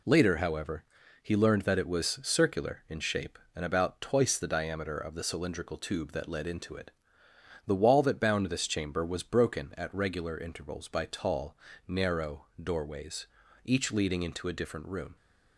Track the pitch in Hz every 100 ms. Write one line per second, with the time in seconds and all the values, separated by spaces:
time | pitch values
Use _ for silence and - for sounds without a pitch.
0 | - 160 107 80 87 78 78 78 _ _
1 | - - - 104 110 104 98 92 82 87
2 | 80 - - - 160 - 71 - _ 80
3 | - - - - _ - 87 92 92 _
4 | - 135 127 - 85 80 80 80 78 76
5 | 80 80 - 85 87 82 - 78 - 90
6 | 73 82 - 80 78 85 - - - _
7 | _ _ _ - - - - 98 110 139
8 | 139 113 110 104 95 85 - - 73 76
9 | 85 90 - 117 117 - 73 - 85 95
10 | 98 87 82 80 85 - 73 71 - 82
11 | 80 - 98 73 71 _ - - - 92
12 | 92 85 76 73 - - 82 82 73 71
13 | 76 - - _ _ - - 131 - 107
14 | 95 90 85 - 92 82 85 80 85 95
15 | 69 - _ _ _